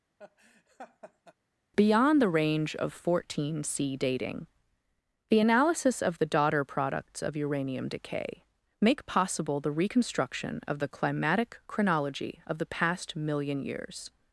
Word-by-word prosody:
Beyond 225 +9 +6
the 230 - +5
range 155 -2 +1
of - - -3
fourteen 155 -3 -2
C 135 -2 -2
dating, 130 -1 -3 0.8
the 220 -1 +6
analysis 260 +4 +4
of 170 - -1
the 155 - +3
daughter 150 -1 +3
products 135 0 -4
of 155 - -4
uranium 140 -3 -3
decay - - -8 0.4
make 240 +8 +3
possible 170 -6 0
the 150 +1 -2
reconstruction 185 - -1
of 145 0 -3
the 145 -1 -2
climatic 150 - 0
chronology 165 -6 -1
of 160 0 -6
the 165 - -3
past 175 +1 -1
million 145 -3 -3
years. - - -9
155 Hz, 120 wpm, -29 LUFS, 145-205 Hz, 0.8 s, Beyond